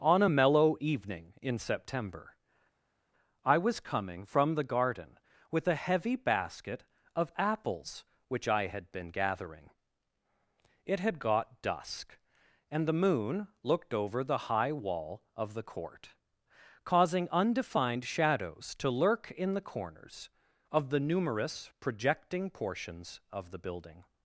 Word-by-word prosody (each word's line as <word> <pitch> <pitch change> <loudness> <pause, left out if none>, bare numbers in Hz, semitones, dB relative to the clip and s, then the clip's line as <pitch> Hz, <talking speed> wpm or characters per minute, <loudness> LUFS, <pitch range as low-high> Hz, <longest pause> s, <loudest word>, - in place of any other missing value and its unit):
On 170 +7 +7
a 200 - +7
mellow 150 +1 +7
evening 100 - -3
in 125 -3 -1
September, 115 -3 -5 1.1
I - - +8
was 230 +6 +1
coming 95 -1 -5
from 140 +10 +3
the 150 - +1
garden 120 - -1 0.3
with 160 +2 0
a 175 - +5
heavy 185 - +1
basket 255 - -1 0.3
of 170 0 0
apples 200 - -2 0.2
which 125 -2 -4
I 105 -2 +3
had 95 -1 -9
been 90 -3 -8
gathering. 90 -4 -3 1.1
It 195 +1 0
had 205 -4 0
got 115 +1 0
dusk, - - -5 0.5
and 155 +1 0
the 160 +1 +2
moon 190 - +2
looked 170 - 0
over 105 +5 -1
the - - -2
high 115 +6 +2
wall 90 - -5 0.2
of 105 -1 -4
the 115 - -5
court, - - -11 0.8
causing 180 0 +4
undefined 175 - +2
shadows 155 +1 +1
to 140 - +1
lurk 190 - +3
in 185 +2 -2
the 200 -1 -3
corners 85 -5 -10 0.4
of 150 -3 +2
the 145 +1 +3
numerous 155 - -1
projecting 145 - -1
portions 85 - -8
of 95 -3 -9
the 95 - -10
building. 85 -1 -10
135 Hz, 135 wpm, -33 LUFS, -, 1.1 s, I